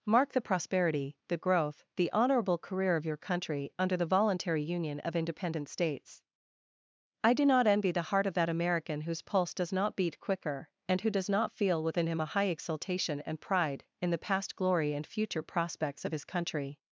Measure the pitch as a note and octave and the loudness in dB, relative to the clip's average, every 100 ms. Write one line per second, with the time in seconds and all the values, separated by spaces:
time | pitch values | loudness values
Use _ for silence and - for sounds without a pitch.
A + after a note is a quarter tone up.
0 | - A3+ C#4 B3 - F3+ - F#3 F3 D3+ | 4 4 4 -2 0 -2 0 2 2 0
1 | C#3 - - E3 F3+ F3+ D3+ - _ - | -4 -8 -6 -2 2 2 0 -6 _ -2
2 | F3+ G#3 B3+ C4+ F#3 F3 - F#3+ F#3+ E3 | 0 2 2 2 2 -2 -2 -2 2 2
3 | D#3+ D3+ - F3+ - D3 C#3+ - F#3 F3+ | 0 -6 -4 -4 -2 -4 -4 -2 0 0
4 | E3 F#3 G#3+ F3+ F#3 D#3+ D3 F3 D#3+ D3 | 2 4 2 0 0 -2 0 -2 -2 -4
5 | - D#3+ E3 D#3+ F3 D#3 C#3+ - E3 C#3+ | -4 -2 -2 -4 -4 -4 -6 -2 -2 -2
6 | - - _ _ _ _ _ _ _ _ | -10 -20 _ _ _ _ _ _ _ _
7 | _ _ A3+ B3+ C#4+ C4 A3 G#3 F#3+ E3+ | _ _ 2 4 6 6 6 4 2 0
8 | E3+ G3 G3 F3 E3+ E3 F3 E3+ - D3+ | 0 0 2 0 0 2 0 0 -2 -6
9 | D#3 E3 - G3 F3 - F3 F#3 G#3 - | -4 -6 0 0 0 -2 -2 0 -2 0
10 | F3 - - F#3+ D#3 C#3 - _ - F#3 | -2 -2 -4 -4 -2 -6 -10 _ -2 0
11 | A3 F#3+ F#3 G3 A3+ - G3 E3 D#3+ E3+ | 0 0 0 0 0 0 0 2 0 0
12 | E3 E3 D#3 G3+ G3+ E3 - D#3 - F3+ | 0 0 -2 0 0 -2 -4 -6 -4 -4
13 | - C#3+ - D#3+ - F#3+ D#3 C#3 _ _ | -2 -4 -4 -8 0 0 0 -4 _ _
14 | F3 E3+ - G3 - - F#3 F3 D3 D3 | -2 -2 0 -2 -2 -2 2 2 2 -2
15 | D#3 - G#3+ D#3+ - F3+ E3+ - D3 - | -4 -4 -2 -4 -2 -2 -2 -2 -4 -2
16 | D3+ D3+ - F3+ E3+ D3+ C#3 C#3+ _ | -6 -6 -4 -4 -2 -4 -6 -10 _